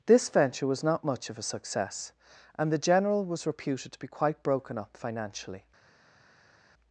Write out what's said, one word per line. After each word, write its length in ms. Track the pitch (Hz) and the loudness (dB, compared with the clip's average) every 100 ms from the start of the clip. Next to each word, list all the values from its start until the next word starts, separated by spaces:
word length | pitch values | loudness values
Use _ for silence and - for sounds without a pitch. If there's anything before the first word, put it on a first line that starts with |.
| - | 8
This 220 | 240 - | 6 6
venture 360 | 190 139 - | 4 4 2
was 180 | 135 131 | -2 0
not 200 | 156 160 | 0 0
much 260 | 151 123 - | -2 -4 -8
of 80 | 110 | -10
a 60 | |
success, 680 | - 110 - 117 95 - - _ - - - - | -8 -8 -6 -4 -4 -6 -14 _ -20 -20 -16 -4
and 160 | 156 | 0
the 60 | 156 | 0
general 440 | 175 180 202 208 | 4 4 4 0
was 220 | 185 170 | -2 -4
reputed 460 | 160 - - 131 - | -4 -4 -4 -4 -6
to 80 | - | -14
be 80 | 135 | -16
quite 360 | - 151 156 | -2 -2 0
broken 360 | - 135 - 113 | -2 -2 -2 -10
up 180 | 101 - | -10 -10
financially. 720 | 120 113 107 - - 95 _ _ _ _ _ _ _ _ _ _ _ _ _ | -8 -6 -8 -10 -14 -14 _ _ _ _ _ _ _ _ _ _ _ _ _